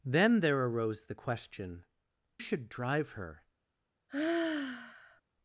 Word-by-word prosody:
Then 185 - +7
there 145 -7 +4
arose 110 -3 -1
the - - -9
question 100 -8 -7 0.5
should 115 - -3
drive 140 +6 -1
her. - - -12
125 Hz, 90 wpm, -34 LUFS, 110-145 Hz, 0.5 s, Then